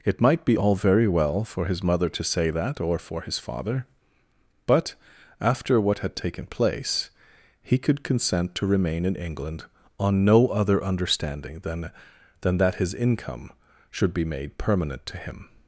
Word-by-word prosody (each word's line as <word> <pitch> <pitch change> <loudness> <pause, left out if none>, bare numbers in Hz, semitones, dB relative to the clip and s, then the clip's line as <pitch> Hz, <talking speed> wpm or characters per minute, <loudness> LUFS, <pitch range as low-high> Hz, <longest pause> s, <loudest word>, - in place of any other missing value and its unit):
It - - -1
might 155 +7 +5
be 115 -3 +4
all 100 -1 +3
very 100 +4 +4
well 85 +1 +1
for 95 -5 -5
his 90 -2 -3
mother 90 -1 +2
to - - -5
say 80 -1 +1
that, 125 - -3
or 85 0 0
for - - -9
his - - -3
father; 110 - -5 0.8
but, - - +3 0.5
after 120 0 +3
what 100 0 +1
had - - -5
taken - - -6
place, - - -1 0.5
he 125 - +2
could 140 +2 0
consent 90 -8 0
to 100 +2 -1
remain 90 -4 +1
in 95 0 -1
England 80 -2 -8 0.3
on 100 0 +2
no 115 +4 +8
other 100 -3 +1
understanding 80 -6 -2
than 80 0 -7 0.5
than 90 0 +1
that 95 -1 +3
his 90 0 -2
income 115 - -2 0.4
should - - 0
be 85 - -1
made 75 -3 -7
permanent 80 - -1
to - - -8
him. - - -12
95 Hz, 170 wpm, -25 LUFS, 85-110 Hz, 0.8 s, no